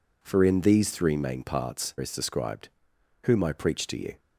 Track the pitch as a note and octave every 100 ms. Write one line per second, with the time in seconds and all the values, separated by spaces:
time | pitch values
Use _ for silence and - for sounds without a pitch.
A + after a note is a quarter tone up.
0 | _ _ - G2 F#2 F#2+ G2+ G#2+ G2+ -
1 | E2 D2+ C#2 B1+ - C#2 B1 B1 - -
2 | C2 - B1+ D#2 A1+ G#1 - _ _ _
3 | _ _ - A#2 D#2+ D2 E2+ - - -
4 | - - _